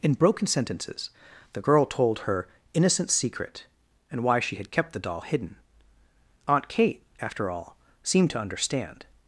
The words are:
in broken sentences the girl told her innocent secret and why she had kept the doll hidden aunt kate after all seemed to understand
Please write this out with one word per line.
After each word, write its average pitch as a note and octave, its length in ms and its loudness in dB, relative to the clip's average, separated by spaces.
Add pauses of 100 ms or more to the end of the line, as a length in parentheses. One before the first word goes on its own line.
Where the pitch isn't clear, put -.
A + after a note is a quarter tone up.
in D3+ 140 4
broken F#3 320 2
sentences - 640 -4 (440)
the G#2 80 -8
girl C#3+ 260 4
told A#2 340 0
her F#2 280 -4 (260)
innocent E3+ 380 2
secret - 540 -4 (460)
and A#2+ 120 -4
why B2 160 4
she - 160 -4
had G#2 160 -12
kept - 220 0
the G#2+ 60 -6
doll F2 220 -6
hidden A#2 360 -4 (880)
aunt C#3 220 2
kate - 340 2 (180)
after G#2+ 300 -4
all F2 260 -10 (260)
seemed F3+ 280 4
to B2 80 -4
understand G#2+ 680 -6 (220)